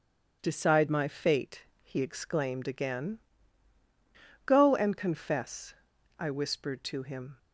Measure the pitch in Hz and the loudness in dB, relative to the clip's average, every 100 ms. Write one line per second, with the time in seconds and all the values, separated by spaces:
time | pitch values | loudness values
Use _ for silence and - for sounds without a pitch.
0 | _ _ _ _ 170 - 175 156 156 151 | _ _ _ _ -6 -2 4 4 4 0
1 | 139 - 175 143 - - - _ _ 143 | -2 -2 2 2 0 -16 -20 _ _ -4
2 | 131 - - 165 135 127 131 131 135 127 | -4 -6 -6 -4 -2 -4 -8 -6 -4 -4
3 | 160 220 _ _ _ _ _ _ _ _ | -6 -10 _ _ _ _ _ _ _ _
4 | _ _ - - - 269 285 262 208 196 | _ _ -20 -16 4 8 8 6 2 0
5 | 190 156 - 143 - - - - _ _ | -2 -4 -2 -4 -4 -12 -16 -20 _ _
6 | _ - 160 139 143 - 147 127 - 139 | _ -8 -6 -4 -4 -4 -6 -8 -8 -8
7 | 131 131 127 131 _ | -8 -10 -12 -18 _